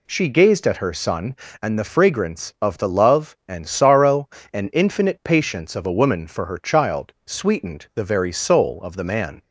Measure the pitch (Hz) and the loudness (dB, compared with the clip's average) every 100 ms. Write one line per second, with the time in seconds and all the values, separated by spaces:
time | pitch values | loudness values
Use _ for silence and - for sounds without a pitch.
0 | _ - 170 135 202 202 117 92 92 80 | _ -4 0 4 4 4 0 -2 -4 -4
1 | - 85 104 131 - - 107 107 104 - | -4 -4 -6 -12 -20 -10 -6 -4 -2 4
2 | 196 127 85 82 - _ 101 90 101 92 | 4 2 -6 -8 -14 _ -4 -2 -2 4
3 | 113 147 156 _ - 87 78 - 135 139 | 6 4 0 _ -14 -12 -8 2 4 6
4 | 143 143 143 - - 104 98 160 196 - | 4 2 -4 -20 -10 -6 -4 0 0 0
5 | 196 180 - 160 - 92 78 - 90 90 | -2 -2 0 0 0 -8 -10 -8 -4 0
6 | 139 90 80 - 87 90 - 156 123 71 | 2 0 -6 -10 -8 -8 0 0 0 -4
7 | - _ - - 190 214 90 78 - - | -8 _ -14 -4 -2 -2 -4 -14 -10 -8
8 | 95 101 90 85 - 170 73 - 92 90 | -2 0 0 -4 2 2 2 -4 -12 -8
9 | 87 110 82 - _ | -4 -4 -6 -10 _